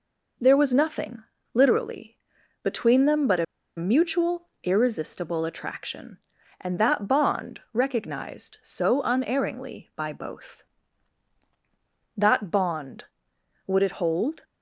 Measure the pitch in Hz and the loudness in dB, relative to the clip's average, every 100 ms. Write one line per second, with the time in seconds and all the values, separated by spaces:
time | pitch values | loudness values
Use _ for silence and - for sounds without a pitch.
0 | _ _ _ _ 247 277 285 254 214 - | _ _ _ _ 4 6 4 2 0 -4
1 | - - - _ _ - 262 175 - - | -8 -10 -18 _ _ 4 4 4 0 -10
2 | - _ _ _ _ _ - - 233 254 | -14 _ _ _ _ _ -6 0 4 4
3 | 277 302 269 180 165 _ _ - 175 262 | 4 2 0 0 -2 _ _ -6 2 2
4 | 339 349 339 349 _ _ 180 196 247 214 | 2 0 0 -2 _ _ 0 2 2 0
5 | - - 165 170 160 - - - - - | -6 -6 -4 -4 -4 -6 -10 -8 -8 -8
6 | - 180 _ _ _ _ 185 180 226 294 | -14 -18 _ _ _ _ -6 0 2 0
7 | 202 277 233 - - - _ 226 269 247 | 0 2 2 0 -6 -14 _ -2 0 -2
8 | 156 143 - - - - - - 185 277 | -4 -8 -8 -10 -12 -10 -6 0 2 2
9 | 226 254 254 269 180 - - 208 - - | 2 -2 0 -2 -2 -6 -10 -12 -14 -8
10 | 156 - - - - - _ _ _ _ | -8 -6 -10 -10 -16 -20 _ _ _ _
11 | _ _ _ _ _ _ _ _ _ _ | _ _ _ _ _ _ _ _ _ _
12 | _ - 202 254 180 196 185 160 135 - | _ 0 2 2 0 0 0 -2 -8 -14
13 | - _ _ _ _ _ - 190 190 - | -18 _ _ _ _ _ -2 0 0 0
14 | 170 165 247 320 _ _ | 0 2 0 -4 _ _